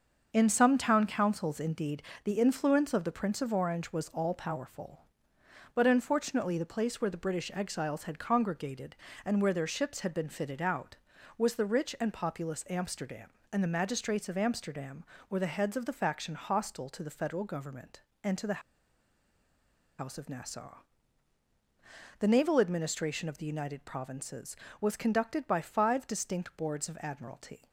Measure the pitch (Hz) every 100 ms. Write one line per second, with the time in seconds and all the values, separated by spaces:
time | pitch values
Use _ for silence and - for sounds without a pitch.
0 | _ _ _ 220 226 - 247 269 - 214
1 | 214 - 208 208 165 143 160 160 151 147
2 | - - - 208 240 254 285 277 294 214
3 | 165 - 202 208 247 202 180 170 160 165
4 | - - 165 175 165 156 123 - - -
5 | _ _ _ _ _ - - - 247 247
6 | - 294 - 254 180 170 165 - 233 -
7 | 208 175 190 180 - 190 196 - 156 151
8 | - 151 - 233 208 156 143 135 139 -
9 | - - - 202 196 175 160 - 285 -
10 | 190 165 151 - 143 139 180 151 - -
11 | _ - - - 233 233 202 240 320 -
12 | 226 - 170 - 165 151 - 180 180 -
13 | 131 110 110 _ _ 202 180 170 196 240
14 | - 208 - 180 226 233 - 143 135 139
15 | - - - 190 180 151 208 254 240 -
16 | 170 151 - 156 - 196 - - 135 -
17 | 160 - 156 165 202 147 139 127 - -
18 | _ _ 208 190 214 190 - _ _ _
19 | _ _ _ _ _ _ _ _ _ -
20 | 135 - - 127 - - - - _ _
21 | _ _ _ _ _ _ _ _ - -
22 | - - 208 233 311 294 180 175 160 -
23 | 156 143 160 143 151 151 143 139 - 135
24 | 131 135 - 127 - - - - 208 -
25 | 226 220 226 311 - 175 - - 214 262
26 | - 220 - 180 180 - 156 147 156 160
27 | 151 139 120 - - - _